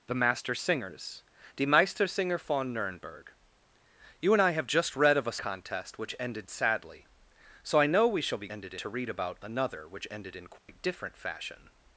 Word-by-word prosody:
The 125 - -3
Master 120 -1 +2
Singers - - -3 0.3
(Die 140 - +1
Meistersinger 180 +3 +4
von 135 -4 -2
Nürnberg) 95 -6 -7 0.9
You 195 +6 +4
and 215 - +7
I 185 -2 +6
have 160 -1 -1
just 165 -1 +2
read 145 +1 +7
of 140 -4 0
a 115 - -3
contest 95 -4 -6
which - - -6
ended 120 -4 -6
sadly; - - -1 0.6
so 150 - +4
I 145 - +7
know 195 +9 +6
we 235 -8 +2
shall - - -1
be 105 -1 -11
ended 105 -3 -11
to - - -6
read 125 -1 -5
about 90 -3 -5
another 115 -6 -4
which - - -10
ended 100 -3 -11
in 90 -1 -15
quite - - -24
different - - -5
fashion. - - -9
125 Hz, 180 wpm, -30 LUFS, 105-160 Hz, 0.9 s, and